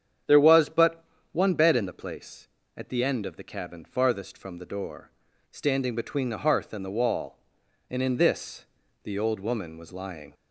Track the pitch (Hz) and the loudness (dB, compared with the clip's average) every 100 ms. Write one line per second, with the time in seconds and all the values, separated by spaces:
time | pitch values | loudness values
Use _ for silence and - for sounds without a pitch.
0 | _ _ - 147 151 160 147 - 165 - | _ _ 4 6 8 6 6 2 2 2
1 | _ _ _ 156 190 151 165 131 95 - | _ _ _ 0 0 4 4 4 -2 -6
2 | 92 78 - - _ _ _ - 113 123 | -8 -8 -12 -20 _ _ _ -16 -6 -2
3 | 131 127 95 85 - 101 85 85 - 127 | 0 -2 -4 -8 -10 -8 -8 -10 -8 0
4 | 127 98 92 - 95 87 87 101 90 73 | 2 0 -6 -12 -12 -10 -8 -6 -6 -8
5 | - _ _ _ _ - 147 135 127 113 | -16 _ _ _ _ -4 0 0 -2 -4
6 | - 143 127 104 147 120 - 104 95 104 | -2 -2 -2 -2 0 0 -2 -8 -4 0
7 | 120 90 71 _ _ _ _ _ _ 127 | 0 0 -6 _ _ _ _ _ _ -2
8 | 131 127 165 - - - _ _ _ _ | -2 2 2 2 -8 -16 _ _ _ _
9 | - 98 110 104 101 120 82 80 82 92 | -6 -2 -2 -2 -2 -4 -4 -10 -12 -8
10 | 95 82 73 - _ | -8 -8 -14 -20 _